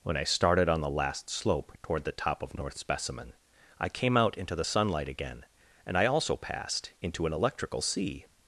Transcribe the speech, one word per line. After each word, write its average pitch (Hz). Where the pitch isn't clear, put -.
When 78
I 71
started 90
on 82
the 73
last 71
slope -
toward 78
the -
top -
of -
North 71
Specimen, 62
I -
came 123
out 113
into 90
the 80
sunlight 85
again, 64
and 92
I 101
also 143
passed -
into 85
an 78
electrical -
sea. -